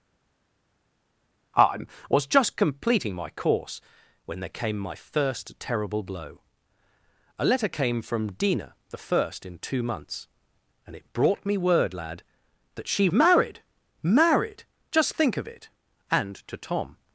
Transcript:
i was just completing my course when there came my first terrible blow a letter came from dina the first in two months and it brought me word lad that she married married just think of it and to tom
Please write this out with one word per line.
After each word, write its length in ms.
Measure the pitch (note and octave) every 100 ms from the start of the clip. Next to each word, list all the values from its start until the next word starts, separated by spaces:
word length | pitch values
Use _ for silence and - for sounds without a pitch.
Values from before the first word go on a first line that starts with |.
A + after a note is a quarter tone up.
| _ _ _ _ _ _ _ _ _ _ _ _ _ _ _ -
i 300 | G2+ G2+ G2 - -
was 180 | D3 -
just 300 | C#4 - -
completing 580 | F3 C#3 A#3 A#3+ G#2+
my 140 | F2+ E2
course 500 | - D#3+ G#2+ - - _ _ _ _
when 160 | - F2+
there 80 | F2
came 280 | - A2+ G#2
my 200 | G2 D#2
first 600 | - D3+ C#3 B2 - -
terrible 460 | - A#2 G#2 G#2+
blow 380 | G2 F2+ D2+ D2 _ _ _ _ _ _ _ _ _ -
a 60 |
letter 240 | C#3+ B3+ G#3+
came 320 | - B2+ A#2+
from 320 | - A2+ G#2+
dina 420 | F#2 G3+ C3+ C#2 _ _
the 80 | -
first 480 | - F3 F2 -
in 140 | F#2 F2+
two 220 | - C3
months 460 | A#2+ F#2 D2 - - _ _ _ _ _
and 120 | - -
it 160 | _
brought 320 | - C#3+ G3
me 120 | G3 G3+
word 360 | F3+ E3+ G#2
lad 300 | F2+ E2 E2+ _ _ _ _ _
that 140 | - -
she 200 | - F#3+
married 500 | F#3+ E4 F4+ E2 - _ _ _ _
married 640 | D#3 A#3+ E4+ B3+ F2+ - - _ _
just 240 | D#4+ -
think 240 | - D4 -
of 80 | F#2
it 240 | - - _ _ _ _
and 260 | D#3+ G2+ G2 -
to 120 | -
tom 380 | - F3 D2 D#2 _